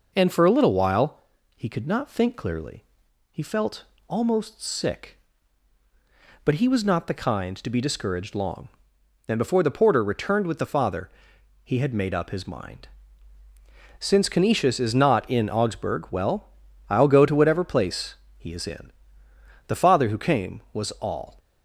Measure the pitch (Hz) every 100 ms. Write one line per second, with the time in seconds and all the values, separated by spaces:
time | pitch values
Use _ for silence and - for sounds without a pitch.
0 | _ 196 185 - 175 254 220 95 95 98
1 | 147 - _ _ _ _ 117 - 131 226
2 | 285 - 233 - 101 80 78 - _ _
3 | _ _ _ - 151 214 214 - - _
4 | _ 196 233 220 214 _ - - 127 -
5 | - _ _ _ _ _ _ _ _ _
6 | _ _ _ - - 156 247 254 208 170
7 | - 160 - 104 92 92 - 123 139 -
8 | 104 90 104 104 95 - - _ _ _
9 | _ _ - 113 117 185 156 - 220 143
10 | 101 98 - 202 180 151 131 147 113 87
11 | 85 - _ _ _ _ - 127 139 110
12 | 95 87 82 98 90 64 - - - -
13 | - - - - - - - - - -
14 | - 202 202 - 196 220 135 117 120 123
15 | 143 113 - 123 107 110 117 - 98 110
16 | 80 92 101 202 - - - - - 104
17 | 143 139 147 147 151 160 175 135 92 -
18 | - - - - 85 87 - 76 - _
19 | - - - - - - - - 175 180
20 | 117 104 - 135 90 - - 107 104 -
21 | 107 76 - - _ _